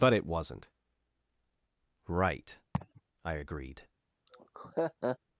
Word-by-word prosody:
But 130 -1 +12
it 105 - +6
wasn't. 85 -2 -1 1.4
"Right," 90 +1 +2 0.7
I 85 - -1
agreed. 70 -3 -7
85 Hz, 65 wpm, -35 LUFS, 75-95 Hz, 1.4 s, But